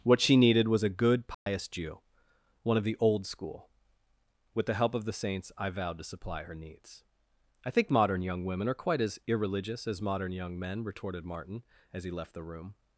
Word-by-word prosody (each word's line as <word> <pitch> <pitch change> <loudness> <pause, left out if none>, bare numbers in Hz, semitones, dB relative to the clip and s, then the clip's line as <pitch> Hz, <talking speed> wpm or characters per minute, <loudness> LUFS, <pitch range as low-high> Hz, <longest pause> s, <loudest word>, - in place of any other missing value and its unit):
What 125 0 +7
she 140 - +8
needed 115 -3 +8
was 110 -1 +3
a 105 - +3
good 120 +5 +3
pious 95 -1 -5
Jew, 80 -4 -8 0.6
one 115 0 +3
of 110 - +1
the 110 +1 -2
old 105 -4 +3
school. - - -10 0.9
With - - 0
the - - 0
help 115 0 +1
of 115 -3 -3
the 110 - -3
saints 95 -3 -5
I 100 -1 -2
vowed 90 -3 -5
to - - -11
supply 80 0 -9
her 85 +1 -12
needs. 80 0 -17 0.6
"I - - -5
think 235 -2 +2
modern 100 -4 +4
young 90 -1 -4
women 95 +3 -3
are 130 +1 -3
quite - - +2
as 110 -3 -1
irreligious 110 0 -2
as 105 -3 -4
modern 95 -2 -2
young 90 -1 -7
men," 95 +5 -6
retorted 100 -4 -8
Martin, 90 +6 -9 0.3
as 90 0 -9
he 90 - -6
left 85 -2 -8
the 85 - -11
room. 85 +4 -13
100 Hz, 210 wpm, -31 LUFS, 90-110 Hz, 0.9 s, she